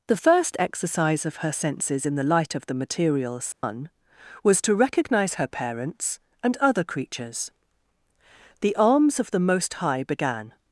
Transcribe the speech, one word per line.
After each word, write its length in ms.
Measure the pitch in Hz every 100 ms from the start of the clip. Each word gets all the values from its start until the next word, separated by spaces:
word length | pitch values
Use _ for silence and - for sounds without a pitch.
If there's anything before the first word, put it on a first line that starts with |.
| -
The 100 |
first 420 | 220 320 349 339 -
exercise 640 | 180 - 175 - 156 156
of 120 | 160 -
her 160 | 160
senses 540 | 147 156 - - 139 147
in 100 | 143
the 80 |
light 320 | 135 170 156 147
of 100 | -
the 100 | 131
material 680 | 131 - 165 143 123 123
sun, 480 | - - 117 110 156 _ _ _ - -
was 180 | 208 196
to 140 | - 202
recognize 600 | 262 - 302 220 190 -
her 120 | 135
parents 720 | - 123 117 135 - - - _ _
and 120 | 247 247
other 260 | 277 214
creatures. 680 | 170 - 131 - 117 - - _ _ _ _ _ _ _ _ - - _
The 140 | 202 -
arms 440 | 220 277 302 -
of 120 | 226
the 80 | 185
Most 360 | 180 185 - -
High 280 | 170 131
began 500 | 135 147 139 113 113 _ _